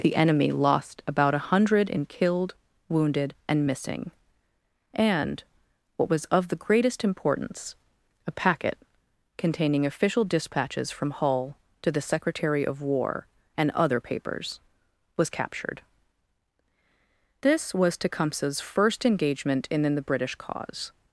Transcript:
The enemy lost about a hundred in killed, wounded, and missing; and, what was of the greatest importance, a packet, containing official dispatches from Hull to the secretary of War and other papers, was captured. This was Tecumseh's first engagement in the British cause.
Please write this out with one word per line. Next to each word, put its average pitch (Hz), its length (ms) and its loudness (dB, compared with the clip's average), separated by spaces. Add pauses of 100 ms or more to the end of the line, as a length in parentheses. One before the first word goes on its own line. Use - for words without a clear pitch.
The 160 140 2
enemy 151 360 4
lost 143 540 0
about 143 300 2
a 143 160 -2
hundred 208 360 4
in 147 200 -2
killed, 180 480 -2 (340)
wounded, 147 460 0 (120)
and 147 220 2
missing; - 460 -4 (840)
and, 160 480 0 (540)
what - 120 0
was 160 180 0
of 180 200 2
the 170 160 -6
greatest 240 400 2
importance, - 720 -2 (500)
a 170 60 -6
packet, - 480 0 (580)
containing 147 480 0
official 202 380 0
dispatches 139 720 -2
from 143 180 -4
Hull 135 460 -2 (260)
to 165 80 0
the 147 100 -2
secretary 156 640 -2
of 139 160 -4
War 139 460 -2 (300)
and 151 160 0
other 135 260 2
papers, - 640 -8 (560)
was 165 120 0
captured. - 540 -8 (1600)
This 302 340 2
was 180 220 2
Tecumseh's 151 640 -2
first - 440 0
engagement 143 640 0
in 151 140 0 (140)
the 143 60 -4
British 127 340 -4
cause. - 560 -10 (200)